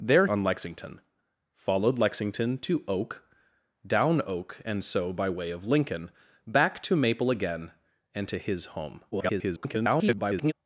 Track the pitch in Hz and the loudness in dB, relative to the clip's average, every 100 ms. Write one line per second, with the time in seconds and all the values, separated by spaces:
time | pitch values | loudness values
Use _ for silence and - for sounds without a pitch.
0 | 107 156 196 104 95 92 87 82 - - | 6 6 6 2 2 0 -6 -10 -14 -16
1 | _ _ _ _ _ _ - 98 110 123 | _ _ _ _ _ _ -2 2 2 2
2 | 107 - 104 101 117 131 - 160 - 95 | 0 0 -4 -2 -2 -2 -2 -4 -2 -4
3 | 113 - _ _ _ _ _ _ 95 107 | -4 -10 _ _ _ _ _ _ -2 2
4 | 143 165 - 90 - - 113 101 - 104 | 4 2 0 -6 -8 -12 -6 -4 -2 -2
5 | 90 92 98 87 85 87 101 147 139 82 | -2 -2 -2 -2 -4 -6 0 0 2 -4
6 | 85 _ _ _ - 120 170 - - 180 | -8 _ _ _ -2 2 2 0 0 4
7 | 120 117 127 117 92 82 82 _ _ _ | 4 4 2 2 -2 -4 -8 _ _ _
8 | _ 101 98 92 - 90 - - 76 - | _ -6 -4 -4 -2 -4 -4 -8 -8 -12
9 | _ 101 - 98 98 85 - 110 110 143 | _ -4 0 0 -2 -4 -4 0 2 2
10 | 208 110 104 95 151 - | 2 2 0 2 0 -2